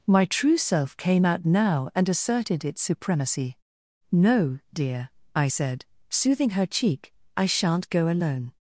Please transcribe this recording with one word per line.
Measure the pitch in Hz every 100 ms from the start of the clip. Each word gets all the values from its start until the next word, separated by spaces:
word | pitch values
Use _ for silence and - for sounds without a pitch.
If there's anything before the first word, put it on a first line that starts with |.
| -
My | 196
true | 185 - 285 330
self | - 165 139 -
came | 180 185
out | 180 175
now | 160 190 214 147 131
and | 185 185
asserted | 175 - 240 226 160
its | 147 -
supremacy. | - 170 - 160 131 - 127 - _ _ _ _ _
"No, | 175 196 247 147 131 _
dear," | - 135 123 127 - - 156
I | 139
said, | - 135 127 - _ _
soothing | - 262 269 269
her | 190 185
cheek; | - 233 139 - _ - -
"I | 190
shan't | - 175 170 -
go | 170 165
alone. | 175 165 131 123 _